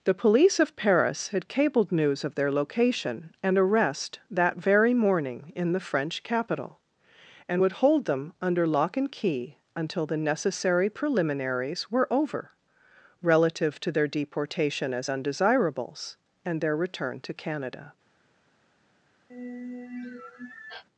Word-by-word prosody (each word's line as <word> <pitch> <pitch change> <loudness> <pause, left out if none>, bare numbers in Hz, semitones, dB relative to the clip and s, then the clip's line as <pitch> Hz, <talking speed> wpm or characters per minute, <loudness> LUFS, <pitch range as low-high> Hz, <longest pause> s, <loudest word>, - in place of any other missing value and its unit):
The 190 - +2
police 240 - +5
of 310 -1 +3
Paris 195 - +2
had 190 -4 -4
cabled 255 - +2
news 150 -5 +1
of 150 -4 -4
their 140 0 0
location 160 - -1
and 190 0 +2
arrest 190 -6 +2
that 175 -2 +2
very 205 +6 +5
morning 175 - 0
in 175 -1 -1
the 185 - 0
French 150 -2 -3
capital, 230 0 -4 0.7
and 180 +1 0
would 190 0 +3
hold 280 +3 +3
them 150 +1 -3
under 175 -2 +1
lock 155 - +1
and 275 +1 -1
key 145 - -4 0.2
until 160 -1 -4
the 160 - -3
necessary 180 +5 0
preliminaries 155 - -2
were 255 0 +1
over, 285 +3 -1 0.7
relative 165 -2 +2
to 175 - -3
their 155 -2 +1
deportation 145 -1 -3
as 125 +3 -4
undesirables, 145 - -1 0.3
and 165 -3 -3
their 155 -2 0
return 165 -7 -4
to 170 - -9
Canada. 150 -6 -8
170 Hz, 125 wpm, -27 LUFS, 145-200 Hz, 0.7 s, police